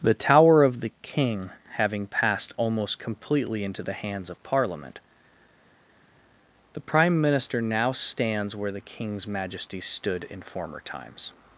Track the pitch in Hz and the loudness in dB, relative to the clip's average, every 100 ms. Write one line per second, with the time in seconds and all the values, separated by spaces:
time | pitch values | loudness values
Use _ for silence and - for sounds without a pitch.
0 | 113 113 - 143 165 156 139 120 113 _ | 4 2 6 8 10 8 6 2 -8 _
1 | - - 127 104 95 - - - 107 104 | -8 -2 0 -2 -8 -12 -12 -2 0 0
2 | 101 - 110 101 - - 113 110 104 - | -4 -2 0 0 -4 -2 0 0 -2 -4
3 | - 107 - 147 120 110 98 95 95 95 | -6 -10 -2 -2 0 -4 -4 -6 -8 -6
4 | 104 101 90 85 - 139 113 80 67 - | -6 -6 -8 -12 -2 0 0 -4 -12 -18
5 | _ _ _ _ _ _ _ _ _ _ | _ _ _ _ _ _ _ _ _ _
6 | _ _ _ _ _ _ _ - - 156 | _ _ _ _ _ _ _ -14 0 2
7 | 170 165 151 143 - 120 113 110 120 131 | 4 4 4 2 0 -2 0 0 0 0
8 | - - 117 107 101 107 101 98 - - | -2 0 0 0 -4 -4 -6 -6 -12 -8
9 | 110 101 104 98 95 95 - 95 - - | -6 -6 -6 -6 -6 -8 -8 -6 -6 -4
10 | 104 90 - 92 - 95 80 73 - 67 | -4 -4 -6 -14 -10 -10 -8 -10 -12 -12
11 | 58 - - - _ | -14 -12 -14 -14 _